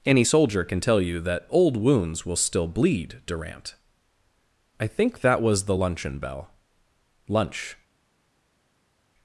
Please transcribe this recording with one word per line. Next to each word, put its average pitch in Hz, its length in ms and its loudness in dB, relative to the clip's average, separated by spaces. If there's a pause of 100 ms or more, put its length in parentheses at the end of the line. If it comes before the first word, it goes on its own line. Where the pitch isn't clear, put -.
"Any 135 180 6
soldier 113 420 2
can 92 160 -4
tell 110 220 2
you 87 200 -2
that 87 280 -4
old 160 260 4
wounds 101 500 0
will 87 100 -4
still 85 320 -2
bleed, 104 580 -2
Durant. 82 500 -12 (1040)
I 110 60 -4
think 220 360 -2
that 127 200 4
was 104 240 2
the 98 100 0
luncheon 87 460 -2
bell." 67 320 -10 (800)
Lunch - 480 -4 (1500)